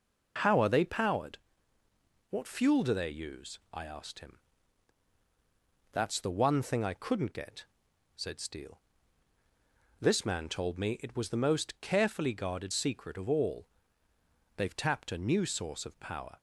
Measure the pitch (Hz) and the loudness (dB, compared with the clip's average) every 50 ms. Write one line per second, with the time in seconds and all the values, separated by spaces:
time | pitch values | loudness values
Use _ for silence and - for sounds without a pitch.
0 | _ _ _ _ _ _ _ - - 196 214 143 110 104 113 143 180 - - - | _ _ _ _ _ _ _ 2 4 6 6 8 6 6 6 4 4 4 0 0
1 | 226 208 170 98 78 71 - - _ _ _ _ _ _ _ _ _ _ _ _ | 2 2 2 0 -4 -8 -14 -18 _ _ _ _ _ _ _ _ _ _ _ _
2 | _ _ _ _ _ _ - 233 247 - - - 240 277 302 277 190 127 110 95 | _ _ _ _ _ _ -6 -6 -6 -6 -2 2 4 6 6 6 4 4 2 2
3 | 87 80 71 78 80 73 67 64 69 - - - _ _ - 80 82 76 76 73 | 0 -2 -2 -6 -8 -8 -8 -12 -14 -14 -14 -16 _ _ -10 -8 -8 -8 -10 -10
4 | - - - - - 71 - _ _ _ _ _ _ _ _ _ _ _ _ _ | -12 -12 -14 -14 -16 -18 -18 _ _ _ _ _ _ _ _ _ _ _ _ _
5 | _ _ _ _ _ _ _ _ _ _ _ _ _ _ _ _ _ _ - 98 | _ _ _ _ _ _ _ _ _ _ _ _ _ _ _ _ _ _ -2 -2
6 | 110 104 - - - 101 90 95 120 139 147 143 127 - - 120 110 95 92 _ | -2 0 -2 -4 -2 -2 2 4 4 6 4 2 2 2 0 0 0 0 -2 _
7 | - - 254 208 147 107 - - 73 - - - - _ _ _ _ _ _ _ | -2 -2 0 0 0 -2 -4 -8 -10 -10 -14 -18 -20 _ _ _ _ _ _ _
8 | _ _ _ - - 90 85 - - - - 80 69 71 71 _ _ _ _ _ | _ _ _ -10 -8 -8 -8 -8 -10 -10 -10 -10 -12 -14 -16 _ _ _ _ _
9 | _ _ _ _ _ _ _ _ _ _ _ _ _ _ _ _ _ _ _ _ | _ _ _ _ _ _ _ _ _ _ _ _ _ _ _ _ _ _ _ _
10 | - 151 220 - - 110 92 85 80 82 - - 90 90 85 87 101 104 123 - | 4 4 4 4 0 0 -2 -2 -2 -6 -4 -2 0 -2 0 0 -2 -2 -2 -2
11 | - 120 - 127 113 - - 117 127 147 160 151 - - - _ - - 185 196 | -6 -8 -6 -6 -4 -2 0 2 2 2 2 2 0 -6 -8 _ -6 0 2 2
12 | 220 208 - - 160 135 107 - 98 92 90 92 98 95 - - - 147 117 - | 2 2 0 -2 -2 -2 -2 -2 -4 -4 -2 -4 -4 -4 -4 0 0 0 -2 -2
13 | - 82 78 95 92 110 147 156 127 92 65 60 - _ _ _ _ _ _ _ | -8 -10 -8 -6 0 2 2 4 4 2 0 -4 -12 _ _ _ _ _ _ _
14 | _ _ _ _ _ _ _ _ _ _ _ - 101 92 - - - 156 143 - | _ _ _ _ _ _ _ _ _ _ _ -4 -4 -4 -2 -2 0 0 0 -2
15 | - - 95 85 90 113 160 208 185 - - - 90 80 73 - - - - _ | -4 -8 -6 -4 0 0 2 2 0 -2 -4 -6 -6 -6 -8 -8 -10 -10 -12 _
16 | - - 82 76 65 64 - - | -12 -10 -8 -8 -8 -10 -14 -18